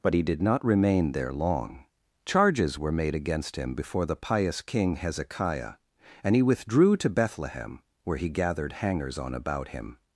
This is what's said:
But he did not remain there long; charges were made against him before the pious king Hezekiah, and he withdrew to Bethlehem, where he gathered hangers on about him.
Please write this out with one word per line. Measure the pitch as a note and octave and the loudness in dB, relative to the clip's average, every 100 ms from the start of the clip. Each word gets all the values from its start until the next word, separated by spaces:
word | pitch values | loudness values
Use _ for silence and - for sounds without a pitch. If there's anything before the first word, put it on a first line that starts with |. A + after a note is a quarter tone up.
But | G2 | 4
he | F2 | 2
did | E2+ D#2 | 2 0
not | G2+ A#2 | 2 2
remain | A#2 G2+ G2+ F#2+ D#2 | 4 6 6 6 2
there | C2+ B1+ | 0 -4
long; | C#2 E2 D2+ G#1+ A#1+ - _ _ _ | -2 -2 -2 -4 -12 -20 _ _ _
charges | - F#3+ G3+ C#3 D#2 C#2+ | 0 4 4 4 0 0
were | D2+ | -2
made | E2 D#2 | 0 0
against | D2+ D2 D#2 D2 | -2 -2 -4 -4
him | - C2 | -6 -4
before | C2 - F#2 | -6 -4 -2
the | E2 | -2
pious | D#2 - A2 F#2 - | -4 -2 0 0 -2
king | - A#2 F#2 | -4 0 0
Hezekiah, | E2 F2 D#2 C#2+ - F#2 D2 A1 - _ _ - - | 0 -4 -4 -8 -4 -2 -2 -8 -14 _ _ -20 -6
and | G2 | 2
he | A#2 | 4
withdrew | B2+ B2 - B2 F#3+ G#3 | 4 0 2 4 6 6
to | B2+ | 2
Bethlehem, | F#2+ A2+ - C#2 C2 A1 B1+ _ _ | 0 0 -2 -8 -8 -12 -14 _ _
where | - C#2+ | -4 -2
he | E2+ | -2
gathered | E2 F2 E2 D2 | 0 0 -2 -6
hangers | - G2+ F2+ C2+ C2 | -4 -2 -2 -4 -6
on | B1+ | -6
about | B1 D2+ C#2+ C2 | -6 -4 -6 -6
him. | C2 A1+ A#1+ _ | -10 -12 -16 _